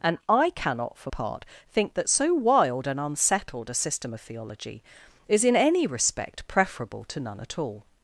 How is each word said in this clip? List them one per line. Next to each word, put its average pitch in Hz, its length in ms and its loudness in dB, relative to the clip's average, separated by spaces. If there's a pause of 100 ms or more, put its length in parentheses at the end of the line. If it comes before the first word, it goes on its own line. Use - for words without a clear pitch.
And 165 160 0 (100)
I 269 240 4
cannot, 120 460 -4
for - 140 -10
part, - 400 -6 (260)
think 214 220 0
that 175 160 -2
so 330 240 2
wild 220 520 4
and 139 140 -2
unsettled 147 680 -2
a 123 40 -8
system - 380 -4
of 110 80 -10
theology 110 640 -12 (460)
is, 214 160 4
in 240 120 6
any 311 300 4
respect, - 640 -4
preferable 120 560 -2
to - 160 -8
none 104 200 -8
at - 180 -10
all. 107 260 -4 (200)